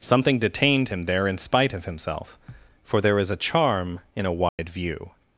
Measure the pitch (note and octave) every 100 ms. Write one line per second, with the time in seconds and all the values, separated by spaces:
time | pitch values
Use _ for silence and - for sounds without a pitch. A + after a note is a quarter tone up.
0 | - B2 C#3 C3 A2 - C#3+ C3+ C3 F#2
1 | F2 F#2 G2 F#2+ - B2+ C3+ F#2 F#2+ D#2+
2 | - D#2 - - - - - _ - A2
3 | G#2 G2+ F#2+ G2 - E3 D3 G2 F2+ F2
4 | _ - F#2+ E2+ F2 - E2 E2+ F2 D2+
5 | - _ _